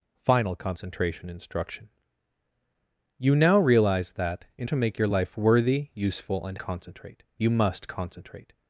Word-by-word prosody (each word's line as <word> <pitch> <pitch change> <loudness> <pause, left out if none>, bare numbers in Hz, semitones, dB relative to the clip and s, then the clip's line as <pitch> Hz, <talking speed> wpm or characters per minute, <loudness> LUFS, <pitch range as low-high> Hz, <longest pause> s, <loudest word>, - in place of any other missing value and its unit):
Final 115 -8 +2
Concentration 90 -1 -6
Instruction. 85 0 -9 1.3
You 135 +2 +3
now 165 +7 +7
realize 100 - +4
that, 90 -1 -5
in 120 -1 -6
to 130 +5 -2
make 115 -4 -1
your 110 -1 +2
life 95 +2 -1
worthy, 120 +6 +3
useful 100 -1 -4
and 95 0 -8
concentrate, 90 -1 -11
you 115 +1 +1
must 105 -5 0
concentrate. 90 -2 -11
105 Hz, 130 wpm, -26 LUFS, 90-120 Hz, 1.3 s, now